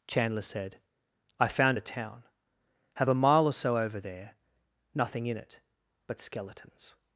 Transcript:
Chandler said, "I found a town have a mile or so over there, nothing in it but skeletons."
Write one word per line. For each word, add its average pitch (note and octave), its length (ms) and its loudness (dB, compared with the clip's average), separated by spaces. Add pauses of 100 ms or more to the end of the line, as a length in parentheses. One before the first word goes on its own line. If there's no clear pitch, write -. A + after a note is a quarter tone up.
Chandler A2+ 340 0
said, F#2+ 380 -8 (600)
"I A#2+ 80 6
found C3 300 2
a G#2 60 -4
town A2+ 440 -10 (720)
have C3 120 4
a C3 80 4
mile C#3+ 300 6
or D3 80 2
so A#2+ 240 0
over A2 220 -2
there, F#2+ 360 -12 (580)
nothing A#2+ 340 -2
in A#2 100 -2
it - 240 -16 (440)
but - 140 -8
skeletons." - 760 -10 (200)